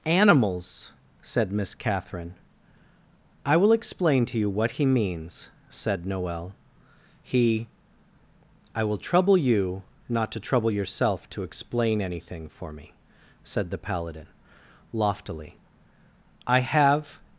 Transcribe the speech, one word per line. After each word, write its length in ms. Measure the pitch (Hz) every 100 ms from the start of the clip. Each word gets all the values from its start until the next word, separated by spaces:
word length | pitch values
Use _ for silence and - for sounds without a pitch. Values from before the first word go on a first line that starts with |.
"Animals!" 880 | 156 175 208 156 104 90 - - - _ _ _
said 300 | - - 101
Miss 240 | 104 98
Catherine. 580 | - 117 95 - 87 85 90 _ _ _ - _ _ _ _ _ _
"I 100 | 139
will 160 | 165 208
explain 540 | 226 - - 175 135 117
to 120 | 117
you 100 | 104
what 220 | 98 117
he 140 | -
means," 680 | 139 127 101 82 82 - - _ _
said 380 | - 110 95 92
Noel. 480 | 95 90 85 90 - _ _ _ _ _ _
"He," 480 | - 127 117 110 117 _ _ _ _ _ _ _ _ - _
"I 100 | -
will 140 | 107 104
trouble 400 | - 175 180 190
you 460 | 135 107 92 95 - _ -
not 220 | 117 113
to 80 | 110
trouble 320 | - 127 110
yourself 580 | 104 98 - 120 95 -
to 140 | -
explain 580 | 90 - - 120 117 107
anything 480 | 95 87 - 87 80
for 240 | - 82
me," 200 | 76 - _ _ _ - _
said 260 | - - 90
the 80 | 92
Paladin, 500 | - 90 85 78 76 _ _ - - - _
loftily. 680 | 113 104 98 - 80 76 - _ _ _ _ _ _ _ _ -
"I 120 | 127
have 600 | 123 156 143 147 151 - -